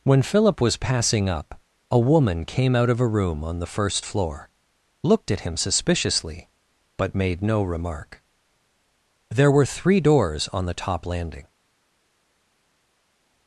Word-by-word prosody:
When 135 -1 +5
Philip 205 - +3
was 120 -3 +2
passing 115 -4 0
up 80 -6 -7 0.3
a 125 - +5
woman 120 - +3
came 130 +4 0
out 120 0 +3
of 125 -1 +1
a 125 - +2
room 90 -8 -2
on 85 +1 -7
the 85 - -6
first 100 +2 -2
floor, - - -6 0.5
looked - - +2
at - - -2
him - - -8
suspiciously, - - 0 0.5
but 95 0 -3
made 95 -3 -2
no 105 0 0
remark. 85 -3 -8 1.1
There 140 +1 +4
were 140 -2 +5
three 190 +10 +2
doors 110 - +2
on 95 -1 -4
the 90 - -5
top 95 -2 -6
landing. 85 -2 -8
105 Hz, 145 wpm, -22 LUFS, 85-130 Hz, 1.1 s, When